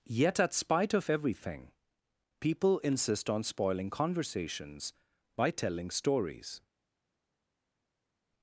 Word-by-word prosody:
Yet 150 - +2
at 180 -4 +4
spite 195 +7 +3
of 200 -5 +2
everything, 95 - -2 0.7
people 185 +5 +3
insist 125 -7 +1
on 110 0 0
spoiling 95 -3 -1
conversations 100 - -3 0.4
by - - +2
telling 85 0 -4
stories. 140 -1 -1
135 Hz, 95 wpm, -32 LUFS, -, 0.7 s, at